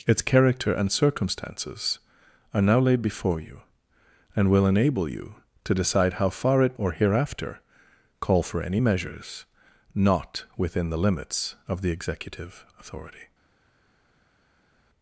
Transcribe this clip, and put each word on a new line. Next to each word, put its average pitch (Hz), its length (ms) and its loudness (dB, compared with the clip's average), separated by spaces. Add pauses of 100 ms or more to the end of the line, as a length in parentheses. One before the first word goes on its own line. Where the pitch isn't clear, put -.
Its 110 160 2
character 127 500 4
and 98 180 0
circumstances - 1080 -2 (540)
are 104 80 2
now 104 180 6
laid 127 220 4
before 98 380 -2
you, 71 220 -14 (720)
and 101 140 4
will 98 160 6
enable 101 420 2
you 55 280 -10 (280)
to - 120 0
decide 92 380 2
how 98 160 -2
far 131 340 0
it 127 160 -2
or 92 160 -2
hereafter, - 680 -2 (580)
call 90 220 2
for 82 200 -4
any 90 200 -2
measures 98 680 -4 (500)
not 98 500 0 (100)
within 87 360 -2
the 80 60 -4
limits - 580 -2 (120)
of 92 140 -4
the 92 100 -2
Executive - 760 -10 (140)
authority. - 500 -16 (1700)